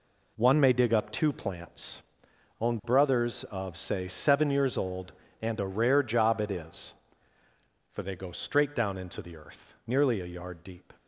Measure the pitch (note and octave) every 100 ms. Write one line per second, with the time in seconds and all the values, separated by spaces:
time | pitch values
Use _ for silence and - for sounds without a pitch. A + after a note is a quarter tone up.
0 | _ _ _ - A#2+ D3+ C3+ B2 B2 A2
1 | - - D3+ G#2 G#2 F2 E2+ - - -
2 | _ _ _ _ _ _ A#2 A#2 - B2+
3 | C#3 B2+ A#2+ - - G2 F#2+ E2+ - G2
4 | F#2 - - C#3+ D3+ C#3 C3+ A#2 F#2 F#2
5 | F2+ - _ _ A2 G#2 F#2+ F#2+ A#2+ C#3
6 | B2+ A#2 A2 A2 G#2 F#2 E2 - - -
7 | _ _ _ _ _ _ _ _ _ -
8 | F#2 F#2 F#2 E2 - D3 C#3+ C#3+ G#2 F#2+
9 | F#2 - F2 D#2+ D#2 - - _ - C3
10 | C#3+ A2 F2+ F2 F2+ E2 F#2+ F2 _ -